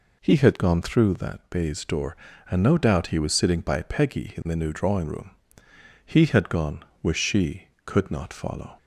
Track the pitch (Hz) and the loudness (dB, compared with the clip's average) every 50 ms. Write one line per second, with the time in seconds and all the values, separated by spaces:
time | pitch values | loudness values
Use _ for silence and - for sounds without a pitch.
0 | _ _ _ _ - - 185 143 139 113 - - - 90 85 87 - - - 123 | _ _ _ _ 2 2 4 6 6 6 4 4 2 2 2 2 0 0 2 2
1 | 110 101 90 - - - - - _ _ - 87 85 78 73 - - - 87 76 | 4 4 2 -2 -6 -10 -10 -14 _ _ -4 -4 -2 -2 -4 -6 -6 -6 -4 -4
2 | 69 67 - _ - - - - _ - 90 90 92 127 170 165 - 117 101 85 | -4 -6 -8 _ -20 -20 -20 -20 _ -4 -2 2 4 4 4 4 4 4 2 2
3 | 82 - - 80 76 78 - - - 92 85 82 - - - 80 - _ - - | 0 -2 -2 -2 -2 0 0 0 2 2 2 0 0 -2 -4 -4 -4 _ -2 -2
4 | 147 139 - - 57 - - - - 82 82 82 80 78 78 - - 92 101 95 | -2 -2 -2 -8 -10 -8 -12 -8 -6 -4 -4 -2 -2 -4 -4 -2 -2 0 0 0
5 | 82 76 - - - - _ _ _ _ _ - _ _ - - - - - _ | -2 -4 -6 -10 -12 -16 _ _ _ _ _ -20 _ _ -20 -20 -20 -20 -20 _
6 | _ - - 151 165 147 - 107 82 - - 87 78 73 76 76 - _ _ _ | _ 2 4 4 4 6 4 2 2 2 -2 -2 -2 -4 -6 -10 -16 _ _ _
7 | - 87 82 - - - - 104 90 71 78 - - _ _ _ _ - - 101 | -2 -2 -2 0 -2 0 0 0 0 0 -4 -10 -18 _ _ _ _ 0 0 0
8 | 95 - 82 69 - - - - - - - - - - - _ _ | 0 0 -8 -8 -8 -12 -12 -10 -8 -8 -8 -8 -12 -16 -18 _ _